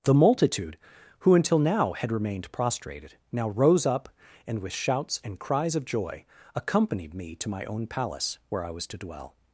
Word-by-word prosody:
The 135 0 +6
multitude, 230 - +5 0.4
who 185 -2 +7
until 165 -1 +5
now 150 +2 +2
had 125 - -4
remained 105 -5 -4
prostrated, 120 -2 -4
now 115 -2 -2
rose 145 - +5
up, - - 0 0.4
and 115 -2 -4
with 95 -2 -8
shouts 135 +2 -1
and 100 -6 -10
cries 155 +4 -1
of 155 - -1
joy, - - -5 0.3
accompanied 100 - 0
me 85 -3 -10
to 105 - -5
my 95 -1 -6
own 110 +1 -5
palace, - - -3
where 85 - -4
I 85 - -7
was 85 +1 -7
to - - -11
dwell. - - -13
120 Hz, 180 wpm, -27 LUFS, 95-150 Hz, 0.4 s, who